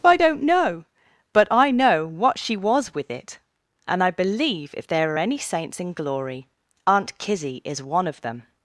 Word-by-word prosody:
"I 350 0 +8
don't 315 -4 +3
know. 315 - +2 0.5
But 210 -1 +7
I 260 +4 +5
know 245 -11 +4
what 205 +12 +1
she 225 - -3
was 225 +6 0
with 145 -4 -7
it. 120 +1 -11 0.5
And 180 0 +1
I 185 - +3
believe 190 - -2
if - - -10
there 160 -2 0
are - - 0
any 245 - -1
saints 170 - -5
in 180 0 -7
glory, 135 -4 -6 0.4
Aunt 195 +1 +2
Kizzy 145 -12 -5
is 140 -2 -7
one 170 +5 -1
of 150 - -8
them." 120 0 -9
180 Hz, 185 wpm, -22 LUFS, 150-245 Hz, 0.5 s, I